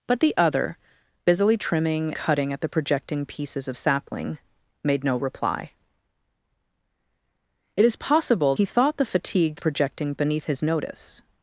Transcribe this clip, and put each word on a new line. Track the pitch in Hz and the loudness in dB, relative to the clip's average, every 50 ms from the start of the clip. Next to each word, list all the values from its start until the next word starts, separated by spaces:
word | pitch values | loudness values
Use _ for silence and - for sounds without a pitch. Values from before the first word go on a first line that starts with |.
| _ | _
But | - 247 247 | 0 2 2
the | - 311 - | 2 2 4
other, | - 175 160 135 135 123 160 175 _ _ _ _ _ _ _ _ _ _ | 4 2 4 2 0 -2 -2 -6 _ _ _ _ _ _ _ _ _ _
busily | 175 175 175 202 208 226 | 2 4 4 4 2 2
trimming | 214 - - 180 156 160 160 156 156 160 160 - | 2 0 -2 0 0 0 0 0 0 -2 -4 -4
cutting | - - - 151 143 139 139 | -4 0 0 2 2 0 -2
at | 139 - | -4 -4
the | - 151 | -6 -2
projecting | - 165 143 - 147 135 _ - 151 143 143 | -2 -2 0 0 -2 -2 _ -4 -6 -6 -6
pieces | - - - 147 - - 139 131 - | -6 -8 -8 -8 -6 -6 -6 -6 -6
of | - | -8
sapling, | - - 147 139 139 _ - - 87 80 - 160 - _ _ _ _ _ _ _ _ | -2 0 0 0 0 _ -6 -8 -6 -6 -6 -8 -10 _ _ _ _ _ _ _ _
made | - 151 139 135 135 | -2 -2 -2 0 0
no | 139 127 | -2 -2
reply. | 123 135 131 - - - 95 78 - - - _ _ _ _ _ _ _ _ _ _ _ _ _ _ _ _ _ _ _ _ _ _ _ _ _ _ _ _ _ _ _ _ _ _ _ _ _ _ _ _ _ | 0 -2 -4 -4 -2 -2 -2 -2 -4 -8 -14 _ _ _ _ _ _ _ _ _ _ _ _ _ _ _ _ _ _ _ _ _ _ _ _ _ _ _ _ _ _ _ _ _ _ _ _ _ _ _ _ _
It | - 220 | 4 4
is | 240 - | 4 2
possible | _ - - 285 330 - - 247 175 151 135 135 | _ -2 2 2 2 4 2 2 4 4 2 4
he | 135 202 | 2 0
thought | - - 240 254 294 302 | 2 2 2 2 2 2
the | - 269 | 0 -4
fatigued | - - 185 - - - 185 165 160 151 - | 0 0 -2 -2 0 0 2 2 2 0 -2
projecting | - 160 147 - 147 139 _ - 151 143 143 | -4 -4 0 0 -2 -2 _ -4 -4 -4 -2
beneath | - 147 147 151 156 - | -2 -2 0 0 -2 -2
his | - 143 - | -4 -2 -2
notice. | 156 156 165 156 - - - - - - - - _ _ _ _ | 0 0 0 -2 -2 -6 -10 -14 -16 -18 -18 -20 _ _ _ _